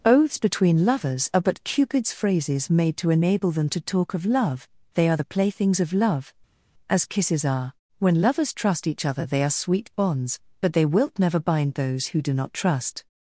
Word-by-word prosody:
Oaths 275 Hz, +6 st, +5 dB
between 180 Hz, -6 st, +3 dB
lovers 140 Hz, -, 0 dB
are 185 Hz, -, +3 dB
but 185 Hz, +1 st, -2 dB
Cupid's 275 Hz, -4 st, 0 dB
phrases, 155 Hz, -9 st, -1 dB
made 165 Hz, -2 st, +2 dB
to 170 Hz, -2 st, 0 dB
enable 180 Hz, +3 st, +2 dB
them 155 Hz, -2 st, -1 dB
to 175 Hz, -, -2 dB
talk 180 Hz, +3 st, -2 dB
of 180 Hz, 0 st, -5 dB
love. 215 Hz, -, 0 dB, 0.3 s
They 170 Hz, -1 st, +4 dB
are 165 Hz, -1 st, +2 dB
the 150 Hz, -2 st, -3 dB
playthings 195 Hz, -1 st, 0 dB
of 180 Hz, 0 st, -2 dB
love, 190 Hz, -10 st, 0 dB, 0.6 s
as 185 Hz, -, +2 dB
kisses 165 Hz, -6 st, -1 dB
are. 130 Hz, -1 st, -2 dB, 0.2 s
When 180 Hz, -4 st, +3 dB
lovers 275 Hz, -, +1 dB
trust 190 Hz, -7 st, -1 dB
each 155 Hz, 0 st, -3 dB
other 140 Hz, -1 st, -3 dB
they 140 Hz, 0 st, -1 dB
are 145 Hz, -, +1 dB
sweet 185 Hz, +8 st, -1 dB
bonds; 140 Hz, -, -1 dB, 0.2 s
but 185 Hz, -4 st, 0 dB
they 160 Hz, -2 st, +4 dB
wilt 205 Hz, -, +1 dB
never 175 Hz, -2 st, +2 dB
bind 150 Hz, -4 st, 0 dB
those 130 Hz, -2 st, -3 dB
who 155 Hz, -, +1 dB
do 145 Hz, 0 st, -3 dB
not 135 Hz, 0 st, -3 dB
trust. 150 Hz, -10 st, -2 dB
170 Hz, 195 wpm, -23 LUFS, 145-195 Hz, 0.6 s, Oaths